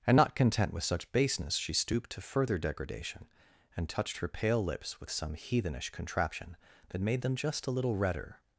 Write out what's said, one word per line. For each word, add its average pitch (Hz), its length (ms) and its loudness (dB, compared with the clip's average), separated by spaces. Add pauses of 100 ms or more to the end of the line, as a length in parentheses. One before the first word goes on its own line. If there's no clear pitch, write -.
And 120 120 8
not 151 200 6
content 107 360 4
with 85 120 -4
such - 280 -2
baseness 123 440 2
she - 180 -4
stooped - 380 0
to - 100 -10
further 123 360 0
degradation - 680 -4 (500)
and 85 120 -2
touched - 300 -2
her - 100 -4
pale 110 360 2
lips - 360 -4
with - 100 -14
some 78 240 -4
heathenish 85 560 -2
contraption - 680 -4 (340)
that 92 120 -2
made 120 200 2
them 131 140 0
just - 300 -2
a 131 60 0
little 127 240 2
redder! 92 440 0 (180)